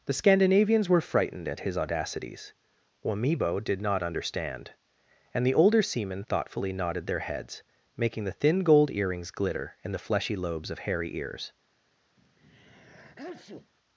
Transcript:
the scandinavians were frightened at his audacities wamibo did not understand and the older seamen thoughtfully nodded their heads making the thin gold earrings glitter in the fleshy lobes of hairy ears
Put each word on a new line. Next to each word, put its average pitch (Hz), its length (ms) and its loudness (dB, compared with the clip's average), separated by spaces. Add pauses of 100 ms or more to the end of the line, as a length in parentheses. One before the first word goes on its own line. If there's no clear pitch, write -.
the 139 80 -4
scandinavians 196 760 4
were 175 120 6
frightened 90 460 -2
at 71 120 -4
his 90 180 -2
audacities 78 760 -4 (500)
wamibo 107 560 0
did 101 220 -4
not 101 200 0
understand 80 720 -6 (640)
and 123 120 0
the 131 80 4
older 208 280 6
seamen 98 420 -4
thoughtfully 95 500 -4
nodded 87 360 -2
their 92 140 -2
heads - 420 -8 (340)
making 113 280 -2
the 95 60 -2
thin 170 320 2
gold 151 280 6
earrings 90 400 -2
glitter 78 520 -2
in 101 80 -6
the 95 80 -4
fleshy 104 360 -2
lobes 85 340 -4
of 82 100 -8
hairy 85 380 -4
ears - 340 -8 (2500)